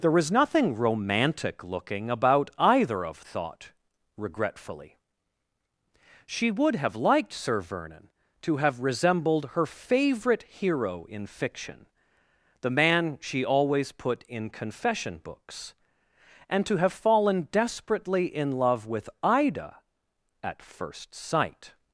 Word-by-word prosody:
There 165 - +4
was 170 0 +3
nothing 280 - +4
romantic 110 +6 0
looking 100 +4 -7
about 130 +4 +4
either 245 +4 +4
of - - -12
thought, - - -10 0.4
regretfully. - - -7 1.3
She 235 0 0
would 290 +9 +2
have - - -2
liked 290 +2 +3
Sir 105 - -2
Vernon 85 -4 -12 0.3
to 160 -3 -1
have 140 -3 +1
resembled 155 +2 +1
her 165 -1 +1
favourite 250 - +1
hero 125 - -3
in 105 -1 -11
fiction - - -8 0.7
(the 125 - -1
man 160 +2 +4
she 130 -2 -3
always 140 0 +2
put 125 -3 -5
in 110 -2 -7
confession 120 - -4
books), - - -14 0.7
and 195 +1 0
to 205 -3 +1
have 185 +1 +2
fallen 205 -7 +3
desperately 200 -4 -1
in 145 -2 -2
love 125 -3 +1
with 110 -2 -6
Ida 265 +5 +1 0.6
at - - -8
first - - -13
sight. - - -3
150 Hz, 120 wpm, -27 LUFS, -, 1.3 s, There